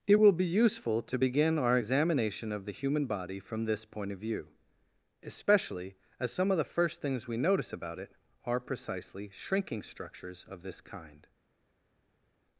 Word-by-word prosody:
It 205 - +9
will 210 0 +10
be 185 0 +1
useful 175 - +2
to 130 +3 -3
begin 145 +5 +3
our 125 -3 +4
examination 120 - +1
of 105 -2 -5
the 105 - -5
human 140 +4 0
body 95 -4 -4
from 110 +3 -5
this 110 0 -2
point 105 -2 -6
of 100 - -7
view, 110 -6 -4 0.7
especially 95 - +1 0.2
as 125 - -2
some 185 +2 +1
of 190 - +3
the 155 - +3
first 170 0 0
things 130 -5 -3
we 115 - -3
notice 185 +11 +2
about 85 0 -7
it - - -10 0.3
are 120 +1 0
precisely 105 -4 -7
shrinking 190 - -2
structures 90 -1 -11
of 95 -2 -13
this 95 -2 -8
kind. 75 -2 -15
120 Hz, 165 wpm, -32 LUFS, 100-160 Hz, 0.7 s, will